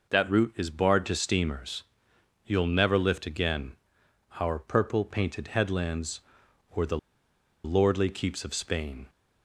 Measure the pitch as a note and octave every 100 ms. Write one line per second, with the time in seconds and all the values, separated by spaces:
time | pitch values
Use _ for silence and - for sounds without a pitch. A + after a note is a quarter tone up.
0 | _ G2 F#2+ G#2 A2+ - E2+ D#2 F#2 G2
1 | F2+ F2 - F#2+ E2 C#2 B1+ - - _
2 | _ _ _ _ - G2 F2 F2 G2 G2
3 | F#2+ F2 - D#2 E2+ D#2 C2+ - _ _
4 | _ _ _ - F2 D#2+ - A#2 G#2 A2
5 | G2+ G#2+ F#2 - D2+ A2+ G2+ F#2 E2+ E2
6 | D#2+ - _ _ _ _ _ - D#2+ D#2+
7 | _ _ _ _ _ _ D2+ F#2 G2 F#2+
8 | G2 F#2+ F#2 - D2 - - E2+ D2+ C2
9 | C2 _ _ _